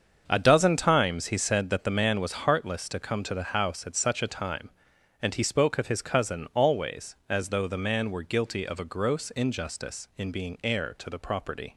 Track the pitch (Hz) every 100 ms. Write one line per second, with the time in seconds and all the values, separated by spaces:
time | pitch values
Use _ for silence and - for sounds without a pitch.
0 | _ _ - 98 123 156 180 165 - 160
1 | 95 85 - 101 - 104 95 95 - 101
2 | 110 104 90 - - 156 92 87 - 98
3 | - 107 98 92 87 104 98 - - -
4 | 120 - 110 - 95 82 - _ _ _
5 | _ _ 104 - 113 - 147 - - 113
6 | - 131 113 87 76 123 143 107 73 -
7 | - - _ 101 92 101 95 92 101 113
8 | 110 90 82 117 113 101 - 85 82 92
9 | 107 151 - - 127 113 80 - - -
10 | - - 95 92 90 - 117 113 73 -
11 | - 87 - 98 - 76 76